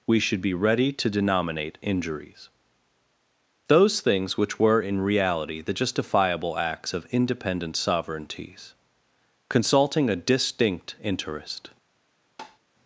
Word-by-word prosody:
WE 115 -1 +4
SHOULD 105 -2 0
BE 100 -1 -1
READY 110 +8 +2
TO 135 -4 -1
DENOMINATE 90 -6 -1
INJURIES 85 -6 -5 1.2
THOSE 200 +7 +6
THINGS 95 -1 0
WHICH 105 - -1
WERE 110 +1 +5
IN 100 0 -3
REALITY 90 -6 0
THE 80 - -4
JUSTIFIABLE - - 0
ACTS - - -3
OF - - -6
INDEPENDENT 110 -10 -2
SOVEREIGNTIES 80 -2 -5 0.8
CONSULTING 140 0 +3
A - - +1
DISTINCT 115 -1 0
INTEREST. 75 -1 -6
100 Hz, 105 wpm, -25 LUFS, 85-120 Hz, 1.2 s, THOSE